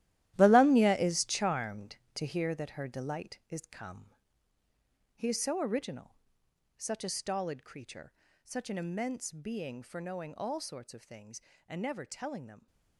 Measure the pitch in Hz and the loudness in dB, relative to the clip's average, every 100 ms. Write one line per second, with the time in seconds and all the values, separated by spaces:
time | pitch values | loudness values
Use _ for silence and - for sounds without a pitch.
0 | _ _ _ - 202 233 277 254 214 196 | _ _ _ 8 10 12 10 8 8 6
1 | 175 170 - - 196 143 113 104 101 - | 2 2 -2 0 0 0 -4 -8 -14 -18
2 | _ - 147 170 165 156 147 - 135 131 | _ -8 -4 -2 -2 -2 -6 -6 -8 -6
3 | 135 151 - - _ 156 - - 101 101 | -6 -6 -8 -18 _ -12 -12 -14 -12 -12
4 | 101 _ _ _ _ _ _ _ _ _ | -18 _ _ _ _ _ _ _ _ _
5 | _ _ 233 226 - 349 254 247 - 165 | _ _ -4 -2 -2 -2 0 -2 -4 -12
6 | - _ _ _ _ _ _ _ - 220 | -14 _ _ _ _ _ _ _ -8 -6
7 | 190 - - 190 180 135 - 147 120 92 | -6 -6 -2 -2 -2 -6 -10 -16 -16 -16
8 | - _ _ _ - 254 240 190 170 185 | -18 _ _ _ -8 -8 -4 -4 -4 -4
9 | 247 247 - 156 151 226 147 123 123 175 | -4 -4 -8 -10 -8 -6 -6 -8 -10 -10
10 | 175 185 156 - 214 302 - 135 120 113 | -8 -8 -8 -6 -4 -4 -8 -12 -14 -18
11 | - 110 104 117 _ _ _ 165 254 240 | -16 -18 -16 -18 _ _ _ -6 -6 -6
12 | 131 - 277 247 117 104 _ _ _ | -10 -8 -8 -8 -12 -16 _ _ _